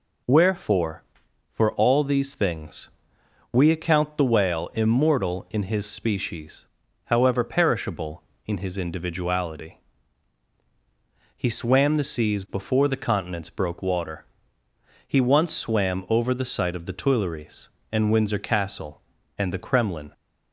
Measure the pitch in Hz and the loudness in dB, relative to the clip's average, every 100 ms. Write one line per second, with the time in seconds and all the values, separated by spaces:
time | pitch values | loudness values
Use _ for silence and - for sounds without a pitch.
0 | _ _ - 147 180 175 - 95 82 82 | _ _ 2 4 4 0 0 0 0 -6
1 | _ _ _ _ _ - 110 - 113 139 | _ _ _ _ _ 0 0 4 4 4
2 | 139 139 139 - 95 80 78 - - _ | 2 0 -2 -2 -2 -2 -8 -10 -12 _
3 | _ _ _ _ _ 120 151 160 - 151 | _ _ _ _ _ 4 4 2 2 2
4 | 147 - 131 113 95 82 85 - 110 120 | 2 0 2 4 2 0 -4 0 2 2
5 | 156 135 92 92 - 107 95 107 98 - | 2 2 0 -4 -4 -4 -2 -4 -4 -4
6 | 113 98 - 85 78 - _ _ _ _ | -2 -2 -4 -10 -12 -18 _ _ _ _
7 | _ 120 127 123 120 - 165 113 - 82 | _ 2 4 2 -2 0 0 0 -4 -6
8 | 78 80 _ _ - 98 92 92 87 87 | -8 -8 _ _ -6 -4 -4 -4 -4 -4
9 | 87 82 87 90 87 78 80 - _ _ | -6 -4 -2 -2 -2 -8 -14 -18 _ _
10 | _ _ _ _ _ _ _ _ _ _ | _ _ _ _ _ _ _ _ _ _
11 | _ _ _ _ 120 - 117 131 143 151 | _ _ _ _ -4 -2 2 4 4 2
12 | 139 - 107 104 95 95 - 131 139 131 | 0 0 0 0 -4 -8 0 0 2 -2
13 | - 104 90 87 80 - 90 85 92 90 | 0 -2 -2 -8 -8 -4 -4 -2 -2 -2
14 | 80 78 _ _ _ _ _ _ _ _ | -4 -10 _ _ _ _ _ _ _ _
15 | _ 139 123 143 165 - - 110 95 92 | _ 0 4 4 2 -4 0 2 2 0
16 | - 113 120 127 123 - 90 87 87 90 | 0 0 0 -2 -2 -2 -2 -2 -8 -2
17 | 139 127 92 80 76 - - _ _ 110 | 0 2 0 -4 -10 -16 -18 _ _ 0
18 | 107 110 107 101 - 110 98 - 76 - | 2 2 2 -2 0 -2 0 -6 -10 -12
19 | _ _ _ - 95 87 - 127 110 82 | _ _ _ -6 -4 -4 0 2 2 -4
20 | 76 _ _ _ _ | -10 _ _ _ _